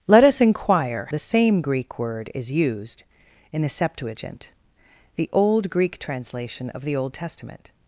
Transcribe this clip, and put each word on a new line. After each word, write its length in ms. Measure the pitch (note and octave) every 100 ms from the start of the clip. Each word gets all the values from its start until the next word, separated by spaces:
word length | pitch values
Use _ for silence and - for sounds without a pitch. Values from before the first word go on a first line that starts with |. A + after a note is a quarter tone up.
| -
Let 160 | G#3+
us 180 | C#4 -
inquire 680 | A#3 G#3 - F3+ B2+ A#2 F#2+
the 100 |
same 460 | D3+ - A3+ A3+ G3
Greek 360 | C#3 C3 B2 -
word 320 | A#2 A2+ A2
is 160 | C3+ A#2+
used, 540 | D3 D3+ G#2+ A2 - - _ _ _ _
in 80 | D#3
the 80 | D3+
Septuagint, 840 | - E3 - A#2+ A2+ - - - _ _ _ _ _ _
the 140 | - E3
old 380 | - G#3 A3 F#3+
Greek 280 | F3+ F3+ -
translation 720 | - C3 A#2+ B2 A#2+ - B2+
of 120 | B2
the 140 | C#3+ C#3
Old 160 | C3
Testament. 580 | - E3+ - A2 - - _